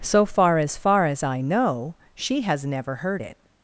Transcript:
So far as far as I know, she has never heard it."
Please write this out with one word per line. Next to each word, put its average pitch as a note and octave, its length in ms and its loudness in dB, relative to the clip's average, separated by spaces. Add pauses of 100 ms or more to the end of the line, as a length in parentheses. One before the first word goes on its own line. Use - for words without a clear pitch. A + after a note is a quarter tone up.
So G#3 240 4
far F3 320 4
as D3+ 200 0
far G3 280 2
as C#3+ 180 -2
I C3 180 -2
know, D#3 540 -2 (200)
she C4 260 -2
has D3+ 240 -2
never C3+ 300 -4
heard F3+ 280 -6
it." - 160 -12 (260)